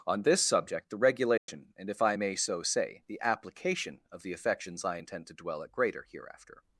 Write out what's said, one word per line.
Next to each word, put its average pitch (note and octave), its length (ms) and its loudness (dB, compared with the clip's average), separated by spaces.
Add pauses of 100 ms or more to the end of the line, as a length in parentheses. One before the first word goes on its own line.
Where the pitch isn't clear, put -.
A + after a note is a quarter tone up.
On G2+ 160 0
this E3 180 6
subject F2 480 0
the G#2+ 80 -8
regulation, A#2+ 800 2
and F#2+ 100 -10
if G2+ 140 -2
I G#2+ 140 6
may G2 240 0
so F2 260 -2
say, - 460 -2
the G#2 120 -10
application G#2+ 800 -4 (120)
of F2+ 100 -16
the F2+ 120 -8
affections F#2 520 -4
I F2 120 -2
intend E2+ 320 -12
to F2 60 -18
dwell D#2+ 280 -8
at - 100 -14
greater A#2+ 360 -2
hereafter. - 540 -18 (180)